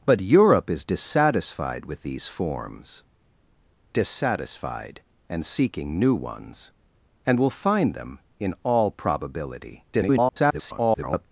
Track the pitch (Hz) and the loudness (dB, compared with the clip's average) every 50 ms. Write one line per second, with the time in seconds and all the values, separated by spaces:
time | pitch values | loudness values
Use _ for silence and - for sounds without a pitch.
0 | _ - 127 98 95 95 135 190 214 208 127 90 - - 87 78 - - 92 82 | _ 4 4 4 6 6 6 8 8 8 6 4 4 0 -4 -4 -2 -4 -4 -2
1 | - - - 151 151 156 120 95 - - - - 76 65 62 64 - - 73 - | -2 -2 2 4 4 4 2 0 -4 -4 -8 -6 -6 -6 -6 -8 -10 -10 -12 -8
2 | - 69 67 64 - - - - 95 80 71 60 57 52 53 53 57 - - - | -8 -8 -6 -6 -8 -10 -6 -4 -4 -4 -4 -6 -8 -10 -14 -18 -18 -20 -20 -20
3 | _ _ _ _ _ _ _ _ _ _ _ _ _ _ _ _ _ _ - 120 | _ _ _ _ _ _ _ _ _ _ _ _ _ _ _ _ _ _ 0 0
4 | 98 - - - 147 127 107 85 67 - - - - 65 60 57 53 53 - - | 0 0 -2 -2 0 0 0 -2 -4 -10 -10 -8 -8 -8 -8 -8 -10 -14 -16 -20
5 | _ _ _ _ _ _ 87 85 80 - - - 135 107 - 78 71 73 78 87 | _ _ _ _ _ _ -6 -6 -4 -4 0 0 0 0 0 -6 -6 -4 -2 2
6 | 113 131 127 82 64 58 55 53 53 55 52 - - - _ _ _ _ _ _ | 2 2 2 0 -4 -8 -10 -12 -16 -16 -18 -18 -20 -20 _ _ _ _ _ _
7 | _ _ _ _ _ - 123 120 131 135 - - - 196 208 208 170 104 69 62 | _ _ _ _ _ 0 2 2 2 0 -2 -2 -2 0 2 2 2 0 -2 -4
8 | 60 62 67 - _ _ _ _ 104 95 85 _ _ 123 120 117 107 101 - - | -12 -12 -16 -18 _ _ _ _ -6 -6 -6 _ _ 0 2 2 2 2 -2 -2
9 | - 95 76 69 - 69 65 82 73 67 64 58 - 57 - - _ _ - 117 | -2 -2 -2 -2 -4 -6 -6 -8 -8 -8 -10 -12 -14 -16 -16 -18 _ _ 0 0
10 | 90 101 139 120 120 127 _ - 147 147 - 151 - - - - 117 113 110 - | 2 4 4 4 4 2 _ 2 2 2 2 -2 -8 -8 -4 0 2 2 2 0
11 | - - - 85 _ _ | 0 -4 -4 -4 _ _